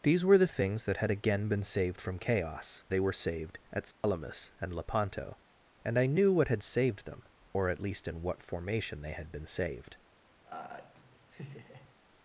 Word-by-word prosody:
These 175 +4 +5
were 195 0 +10
the 185 - +7
things 110 - -1
that 100 -1 0
had 110 -1 +1
again 105 0 +1
been 105 -1 0
saved 95 -2 0
from 95 0 -5
chaos, 90 - -2
they 95 - +1
were 95 0 +1
saved 80 -2 -1
at - - -5
Salamis - - -3
and 85 +1 -6
Lepanto; 100 +5 -3 0.5
and 115 +2 0
I 125 - +6
knew 190 +9 +5
what 155 -6 +4
had 110 -5 +1
saved 120 -3 +2
them - - -13 0.3
or 95 -1 +1
at 90 - -2
least 100 -2 -3
in 85 -1 -7
what 90 +1 -5
formation 95 -2 -4
they 75 +1 -8
had 80 0 -11
been 75 0 -11
saved. - - -1
100 Hz, 170 wpm, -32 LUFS, 90-115 Hz, 0.5 s, were